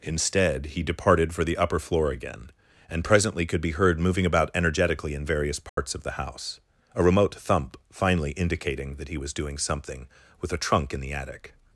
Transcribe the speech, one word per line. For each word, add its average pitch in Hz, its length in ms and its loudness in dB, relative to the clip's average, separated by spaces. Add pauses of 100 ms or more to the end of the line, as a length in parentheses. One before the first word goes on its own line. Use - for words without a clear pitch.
Instead, 78 640 0
he 82 160 -4
departed 82 500 2
for 85 100 -2
the 82 140 0
upper 87 220 0
floor 78 320 0
again 64 400 -10 (380)
and 82 160 -4
presently 104 400 4
could 85 160 -2
be 82 100 0
heard 85 280 4
moving 92 260 2
about 80 280 4
energetically 82 600 0
in 71 120 -6
various 73 340 -2
parts - 360 -6
of - 80 -12
the - 80 -6
house, - 480 -10 (340)
a 101 80 0
remote 92 320 6
thump 78 440 -2 (140)
finally 87 400 0
indicating 69 640 -4
that 71 120 -10
he 78 100 -6
was 69 160 -6
doing 71 240 -6
something 71 500 -6 (340)
with - 100 -4
a 87 60 -2
trunk 73 360 0
in 71 60 -6
the 67 140 -6
attic. 67 400 -10 (220)